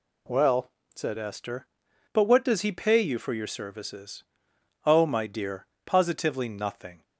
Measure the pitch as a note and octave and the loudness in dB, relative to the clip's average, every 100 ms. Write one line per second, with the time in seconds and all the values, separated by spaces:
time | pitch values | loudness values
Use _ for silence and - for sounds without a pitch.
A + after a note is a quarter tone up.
0 | _ _ - B2+ C#3+ B2+ - _ _ - | _ _ -4 2 4 2 -2 _ _ -8
1 | C3 G#2+ G#2+ - - B2 _ _ _ _ | -6 -6 -8 -10 -10 -10 _ _ _ _
2 | _ A3 G#3 B3 B3+ G#3 G#3+ F3+ G#3+ A3+ | _ 0 4 4 4 -2 -2 -2 2 2
3 | F#3 A#2+ - A2+ G#2+ - G2+ G2+ G2+ G2+ | 2 -2 -4 -4 -6 -8 -10 -10 -12 -12
4 | G2+ - _ _ _ _ _ _ D3+ D#3+ | -14 -18 _ _ _ _ _ _ 4 4
5 | D#3+ A#2 A2 G#2 G2 G2 _ _ - F#3 | 4 0 -4 -4 -4 -6 _ _ 0 2
6 | E3+ E3 D#3 C3 A#2+ G2+ G#2 - F#2 E2+ | 2 -2 -2 -2 -6 -4 -6 -6 -18 -18
7 | _ | _